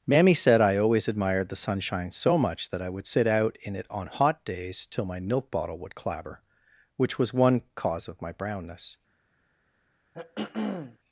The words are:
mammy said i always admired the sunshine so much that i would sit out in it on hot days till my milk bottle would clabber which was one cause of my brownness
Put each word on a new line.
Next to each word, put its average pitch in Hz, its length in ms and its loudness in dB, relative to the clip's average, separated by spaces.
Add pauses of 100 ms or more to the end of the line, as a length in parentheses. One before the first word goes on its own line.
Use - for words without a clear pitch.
mammy 170 260 6
said 117 280 6
i 98 160 6
always 110 300 2
admired 95 420 0
the 95 60 -8
sunshine 92 560 -2
so 170 260 2
much 98 320 -2
that 90 120 -6
i 92 80 -6
would 95 160 -8
sit 120 220 2
out 110 340 2
in 101 140 -8
it 101 140 -8
on 98 180 -8
hot 151 360 0
days 92 440 -6
till - 180 -4
my 92 140 -6
milk 110 320 -4
bottle 85 260 -4
would - 180 -14
clabber 80 460 -8 (560)
which 127 220 -2
was 120 140 0
one 127 280 4 (140)
cause 85 320 -4
of 85 140 -14
my 85 100 -8
brownness 90 680 -8 (2250)